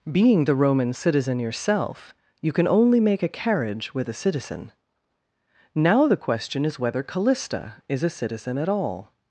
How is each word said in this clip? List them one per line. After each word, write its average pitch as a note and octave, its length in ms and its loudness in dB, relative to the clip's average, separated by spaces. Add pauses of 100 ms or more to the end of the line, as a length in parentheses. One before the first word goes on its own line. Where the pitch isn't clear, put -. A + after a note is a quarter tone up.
Being F#3 360 4
the C#3+ 100 4
Roman C3+ 380 2
citizen C3 460 0
yourself, - 760 -4 (260)
you D#3 100 0
can F3 160 2
only A#3+ 320 6
make G#3 220 2
a F3 60 0
carriage A#2+ 680 -4
with B2 160 -4
a A2+ 40 -8
citizen; A2+ 580 -4 (1040)
now F#3 320 4
the A3 100 4
question C3+ 480 -4
is D3+ 140 -4
whether B2 240 -2
Callista F#3 840 -4
is C3+ 140 -4
a E3 80 0
citizen A#2+ 480 -6
at D3+ 100 -2
all. D3 440 -4 (200)